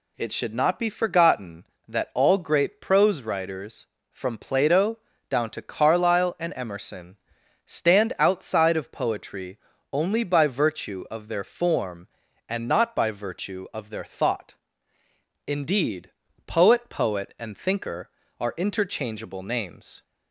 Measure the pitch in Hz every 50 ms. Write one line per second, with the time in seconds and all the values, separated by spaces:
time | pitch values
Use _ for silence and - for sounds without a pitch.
0 | _ _ _ - 120 107 - - 123 110 107 120 131 160 190 - 233 220 - -
1 | 233 202 160 180 170 165 135 - 98 87 80 82 - _ _ _ _ - 110 113
2 | 98 - _ 123 135 156 190 196 165 - 156 143 143 - _ _ - - 190 196
3 | 208 214 196 143 113 110 101 95 95 95 95 95 98 110 - - - _ _ _
4 | _ _ _ - - 127 117 107 - - 135 135 143 151 170 185 196 220 226 _
5 | _ _ _ _ _ _ 135 123 117 110 - 120 - - - - 151 151 170 175
6 | 180 175 175 180 180 180 - - 165 170 - 127 127 113 101 101 - - 104 92
7 | 87 87 98 _ _ _ _ _ _ _ _ _ _ - - - _ 170 180 202
8 | 220 226 - - 147 170 190 - - - - 170 160 165 170 160 139 - - -
9 | 131 117 110 98 - - - 98 92 90 95 _ _ _ _ _ _ _ - 143
10 | 160 185 208 233 233 175 185 165 156 147 120 127 147 156 - - - - 98 92
11 | 92 - 110 110 107 107 110 101 98 - - - 175 175 165 131 101 90 87 87
12 | 87 _ _ _ _ _ _ _ _ - 117 117 117 120 147 190 233 - - 135
13 | 117 110 107 98 104 95 87 - - - 95 92 92 - - 110 104 104 107 98
14 | 87 - - - 156 - 98 - - - _ _ _ _ _ _ _ _ _ _
15 | _ _ _ _ _ _ _ _ _ - 147 147 143 123 190 214 165 120 98 87
16 | - - _ _ _ _ _ _ _ - - 165 175 208 240 233 - _ - -
17 | 131 110 104 98 101 _ _ - 117 110 101 - - 190 196 190 - 92 85 87
18 | 98 _ _ _ _ _ _ _ 120 120 - - 185 208 - - 202 175 - -
19 | 139 117 110 104 110 90 95 95 95 101 123 120 104 87 92 98 - - - -
20 | _ _ _ _ _ _